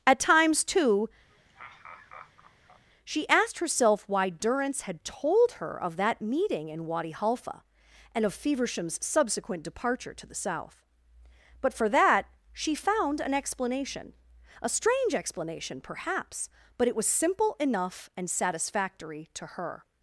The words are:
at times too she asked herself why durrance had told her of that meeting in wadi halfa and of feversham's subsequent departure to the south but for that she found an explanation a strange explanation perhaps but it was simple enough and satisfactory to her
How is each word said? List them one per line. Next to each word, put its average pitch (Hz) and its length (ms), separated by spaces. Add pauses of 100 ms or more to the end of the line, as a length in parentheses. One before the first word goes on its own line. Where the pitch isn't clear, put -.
at 262 140
times 320 440
too 226 460 (2000)
she - 240
asked 392 300
herself 220 480
why 190 220
durrance 262 540
had 175 200
told 440 500
her - 280
of 165 160
that 208 240
meeting 226 480
in 160 180
wadi 165 260
halfa - 500 (520)
and 220 100
of 190 80
feversham's 240 720
subsequent 202 580
departure - 500
to - 140
the - 80
south - 460 (800)
but 240 140
for 220 160
that 269 360 (240)
she - 240
found 320 460
an 277 140
explanation 254 760 (500)
a 240 60
strange 480 460
explanation 165 680
perhaps - 680 (300)
but 247 100
it - 80
was 214 120
simple 392 520
enough 202 560
and 180 140
satisfactory 165 1040
to 160 140 (100)
her 170 260 (200)